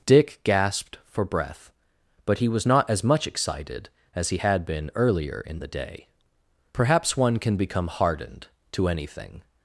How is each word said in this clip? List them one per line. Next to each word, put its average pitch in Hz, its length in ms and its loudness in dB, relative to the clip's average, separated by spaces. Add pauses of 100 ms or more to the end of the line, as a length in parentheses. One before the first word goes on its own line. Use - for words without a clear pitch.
Dick 147 380 6
gasped 98 640 0
for - 200 -4
breath, 76 460 -6 (540)
but 104 140 0
he 120 80 2
was 113 180 0
not 131 240 4
as 104 140 0
much 143 240 2
excited - 640 -8 (260)
as 87 140 -2
he 95 80 -2
had 92 300 0
been 78 300 -6
earlier 82 500 0
in - 140 -10
the - 80 -10
day. - 400 -10 (640)
Perhaps 147 420 2
one 120 220 4
can 107 180 0
become 92 320 -2
hardened 82 600 -2 (240)
to 95 160 0
anything. 73 540 -6 (220)